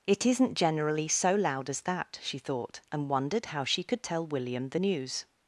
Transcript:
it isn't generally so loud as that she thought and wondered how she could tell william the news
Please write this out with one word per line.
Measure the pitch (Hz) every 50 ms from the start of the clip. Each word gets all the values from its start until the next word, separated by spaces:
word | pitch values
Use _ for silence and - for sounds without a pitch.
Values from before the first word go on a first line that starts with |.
| _
it | - 202 - -
isn't | 247 254 247 254 - -
generally | - 180 160 160 156 151 151 151 156 156
so | 151 - - - 180 190
loud | 208 190 156 135 135 131 143
as | 135 -
that | - - 185 170 - _ - - -
she | - - 135
thought | _ - 139 120 113 - - - _ _
and | - 151 147 139
wondered | 139 131 135 143 185 233 -
how | - 160 147 135
she | - - - 180
could | - 240 233
tell | - - 170 165 165
william | 156 147 135 123 123 123 123 131 135
the | -
news | - 185 196 190 143 131 127 - - - _ _ _ _